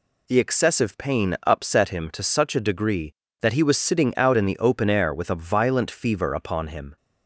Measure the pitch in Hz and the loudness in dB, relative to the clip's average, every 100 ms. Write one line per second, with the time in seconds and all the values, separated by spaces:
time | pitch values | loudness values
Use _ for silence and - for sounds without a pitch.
0 | _ _ _ 123 113 - 160 - 110 - | _ _ _ 0 2 0 0 2 -2 -2
1 | 139 131 95 85 - 113 - 117 98 87 | -4 0 0 -2 0 0 2 2 2 -2
2 | 80 - 95 - 151 139 104 90 107 95 | -8 -6 -4 -2 0 0 -2 -2 -2 -2
3 | 78 _ _ _ 113 123 151 143 - 170 | -6 _ _ _ -2 2 2 2 0 2
4 | 131 - 131 120 98 - 120 123 104 104 | 2 2 2 4 0 2 0 2 2 2
5 | 82 73 87 87 82 104 123 131 113 - | 0 -2 -4 -6 0 0 2 0 -2 -4
6 | 120 98 82 73 - 85 78 80 71 - | -4 -2 -2 -4 -4 -6 -4 -10 -12 -18
7 | _ _ | _ _